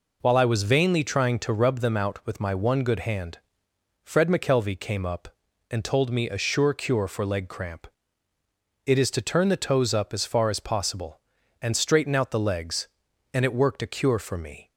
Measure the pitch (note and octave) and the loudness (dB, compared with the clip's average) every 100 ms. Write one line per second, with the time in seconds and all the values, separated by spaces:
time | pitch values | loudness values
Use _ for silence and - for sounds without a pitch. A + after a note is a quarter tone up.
0 | _ _ B2 B2+ B2+ A2+ G2+ C#3 F#3 F3 | _ _ 2 4 4 2 4 4 4 2
1 | C#3+ C#3 B2 A#2+ - G#2+ B2 B2+ A#2+ A2 | 0 0 2 0 -2 2 2 2 0 0
2 | G2+ - - - G2+ F#2+ A2 C3+ B2 A2 | -2 -4 -10 -4 -2 0 0 0 0 -2
3 | - G#2 E2+ - _ _ _ _ _ _ | -2 -4 -6 -12 _ _ _ _ _ _
4 | - D#3 D#3+ F3 - B2+ G#2 F#2+ - G2+ | -2 2 2 2 2 2 2 -6 -4 -4
5 | F#2 F2 - _ _ _ _ A2+ - C#3 | -4 -6 -10 _ _ _ _ -6 0 0
6 | C3 B2 A#2+ G2 - - C#3+ C#3 - A#2 | 0 -2 -2 -4 -2 2 0 0 -2 0
7 | F#2+ - G2+ G2+ F#2 - F2+ E2 - _ | 0 -2 -2 -2 -4 -8 -10 -10 -20 _
8 | _ _ _ _ _ _ _ _ - C3+ | _ _ _ _ _ _ _ _ 0 2
9 | B2 - - E3+ G3 F3+ - C3+ A#2+ A2 | 2 0 0 0 2 0 0 2 2 0
10 | G2+ G2+ - A#2+ A2 G2+ - G#2+ - G2 | -2 -6 -2 0 0 -2 -4 -2 -2 -6
11 | D#2+ - _ _ _ _ A#2+ G#2+ - D#3 | -10 -14 _ _ _ _ -4 -2 2 2
12 | C#3+ C#3 B2+ A2+ G#2 F2 E2 - - _ | 2 -2 0 0 0 -2 -4 -8 -8 _
13 | _ _ _ C3 B2+ A#2+ C#3 - A2 - | _ _ _ -2 0 2 0 0 -10 0
14 | C#3 A2+ - F2+ D#2 C#2 _ | 0 0 -2 -8 -8 -16 _